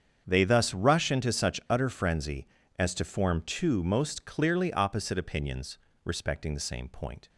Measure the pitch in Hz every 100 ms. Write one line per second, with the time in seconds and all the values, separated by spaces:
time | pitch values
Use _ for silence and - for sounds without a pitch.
0 | _ _ - 92 95 127 127 95 117 165
1 | - 135 120 - 98 - - 123 131 -
2 | 90 82 71 69 - _ _ - 90 -
3 | 82 - 92 85 - - 175 107 85 107
4 | 147 - - - 156 175 180 - 98 110
5 | - 92 - 78 71 64 67 - _ _
6 | - - - 73 80 73 - 62 62 -
7 | 65 - -